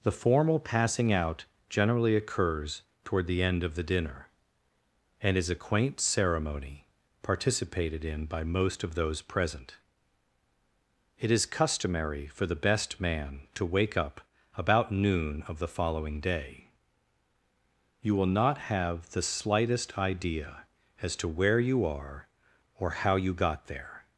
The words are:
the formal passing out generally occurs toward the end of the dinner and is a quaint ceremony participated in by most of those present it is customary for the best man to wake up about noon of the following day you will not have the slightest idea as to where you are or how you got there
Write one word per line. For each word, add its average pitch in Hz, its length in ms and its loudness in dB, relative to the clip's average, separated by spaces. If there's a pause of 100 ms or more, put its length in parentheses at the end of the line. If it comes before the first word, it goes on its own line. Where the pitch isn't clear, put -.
the 107 80 4
formal 151 480 4
passing 117 540 2
out 82 320 0 (240)
generally 113 460 4
occurs 82 680 -2 (240)
toward 92 220 0
the 90 160 0
end 90 200 2
of 80 120 -4
the 87 80 -4
dinner 80 460 -2 (920)
and 98 160 2
is 85 100 0
a 87 80 0
quaint 117 440 -2
ceremony 76 880 -2 (340)
participated 87 800 -2
in 78 220 -4
by 80 180 -6
most 92 400 0
of 80 120 -6
those 78 260 -2
present 80 540 -4 (1400)
it 113 100 -2
is 110 160 4
customary 80 800 -2
for 87 220 -4
the 85 80 -2
best 101 440 0
man 76 420 -4 (120)
to - 100 -4
wake 98 320 0
up 78 260 -4 (360)
about 107 340 2
noon 90 560 2
of 82 120 -10
the 82 80 -2
following 78 520 -2
day 78 520 -6 (1300)
you 107 140 2
will 95 160 4
not 123 260 4
have 87 520 -2
the - 140 -4
slightest 113 760 0
idea 92 640 -4 (400)
as 90 140 -4
to - 100 -4
where 95 320 4
you 123 260 2
are 71 440 -6 (500)
or 90 120 0
how 95 260 2
you 92 160 0
got 85 340 0
there - 380 -14 (140)